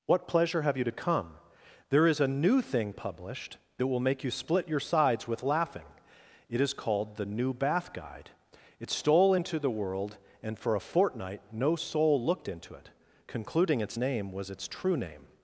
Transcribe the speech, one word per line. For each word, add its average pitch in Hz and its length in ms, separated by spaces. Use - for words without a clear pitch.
What 180 220
pleasure 165 360
have 143 140
you 127 60
to 117 80
come! 92 460
there 156 180
is 156 140
a 139 60
new 160 340
thing 107 320
published, 92 640
that 127 100
will 127 120
make 131 240
you 127 80
split - 340
your 156 140
sides 139 480
with 117 160
laughing. 147 400
It 120 120
is 139 120
called 107 440
the'' 104 80
New 131 140
Bath 147 400
Guide." 73 380
It 113 100
stole 185 460
into 165 260
the 139 120
world, 98 460
and 110 160
for 110 180
a 98 100
fortnight 107 560
no 131 240
soul 151 480
looked 170 240
into 85 280
it, - 160
concluding 151 540
its 107 180
name 117 380
was 95 180
its - 160
true 180 300
name. 78 320